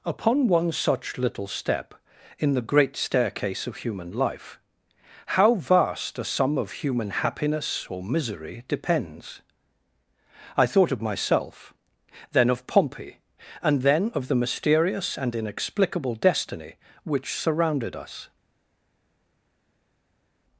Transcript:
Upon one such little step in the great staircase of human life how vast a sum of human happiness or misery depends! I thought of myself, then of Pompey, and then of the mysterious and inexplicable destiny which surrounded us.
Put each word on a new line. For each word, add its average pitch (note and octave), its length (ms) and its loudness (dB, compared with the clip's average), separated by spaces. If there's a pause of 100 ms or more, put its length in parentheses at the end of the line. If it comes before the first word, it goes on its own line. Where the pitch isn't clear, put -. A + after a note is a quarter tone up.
Upon B3 440 2
one E3+ 240 4
such - 480 -2
little A#2+ 260 0
step - 480 -4 (460)
in C#3+ 140 2
the B2+ 100 0
great C#3+ 340 2
staircase A2 680 -2
of A2+ 100 -8
human F#2+ 340 -6
life A#2 460 -4 (800)
how G#3+ 160 6
vast D#3+ 640 2
a A2+ 80 -4
sum C#3+ 320 0
of A2 260 -4
human A#2+ 280 -2
happiness - 760 -4
or F#2 160 -6
misery G#2+ 640 -4
depends! A2 760 -4 (1160)
I C3+ 80 8
thought D3+ 260 4
of A2+ 100 -2
myself, - 720 -2 (600)
then B2 160 6
of B2 180 0
Pompey, - 520 0 (420)
and C#3+ 200 2
then D#3 320 2
of C3 140 -4
the C3 80 2
mysterious D#3+ 840 0
and B2 180 -2
inexplicable A#2+ 800 -2
destiny F#2 600 0 (280)
which C#3 320 -4
surrounded D3+ 600 -2
us. - 340 -14 (2250)